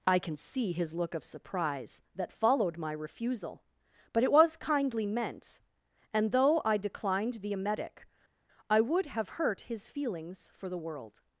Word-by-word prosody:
I 185 -1 +6
can 165 -3 -5
see 230 - -1
his 170 -2 -2
look 170 0 -2
of 165 - -4
surprise 150 -8 -3
that 185 -1 -4
followed 220 - +3
my 155 -2 -4
refusal; 210 +11 -5 0.5
but 230 - +4
it 260 - +3
was 320 +2 +8
kindly 275 -9 +1
meant, 235 +4 -4 0.5
and 215 0 +2
though 280 +6 +5
I 215 -1 +4
declined 205 +2 -1
the 205 -1 -5
emetic, 200 +2 -4 0.6
I 215 +1 +7
would 330 +10 +1
have 220 -7 -3
hurt 290 - -1
his 230 -2 -6
feelings 185 - -5
for 190 - -8
the 180 - -4
world. 150 -10 -9
205 Hz, 165 wpm, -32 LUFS, 175-245 Hz, 0.6 s, was